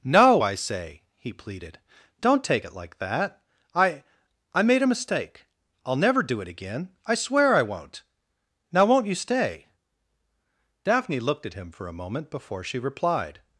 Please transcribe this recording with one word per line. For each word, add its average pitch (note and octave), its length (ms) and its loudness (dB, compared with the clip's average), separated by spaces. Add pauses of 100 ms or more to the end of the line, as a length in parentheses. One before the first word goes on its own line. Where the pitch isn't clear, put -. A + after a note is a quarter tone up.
"No, F#3+ 400 6
I G2 140 0
say," E2+ 480 -8 (100)
he - 200 -12
pleaded, F2+ 480 -14 (400)
"don't C4 200 4
take C3 240 -2
it F2+ 120 -16
like F2 240 -14
that. A2 440 -4 (300)
I E3+ 300 0 (500)
I F3+ 80 2
made B3 220 4
a C4+ 40 2
mistake. E3+ 600 -4 (400)
I'll C3 100 0
never A#3+ 260 2
do B2 200 -2
it F2 60 -8
again. G2+ 460 -10 (120)
I A3+ 80 0
swear C4+ 420 2
I D3 60 6
won't! G2 420 -8 (680)
Now F#3+ 120 6
won't A#3+ 220 2
you F#3+ 80 -2
stay?" F3+ 520 -4 (1160)
Daphne G3 380 0
looked C#3+ 240 -2
at G2 80 -10
him F2+ 180 -14
for F2+ 160 -12
a E2+ 140 -10
moment B2 280 -8
before G2 320 -10
she B2 160 -8
replied. B2+ 600 -4 (200)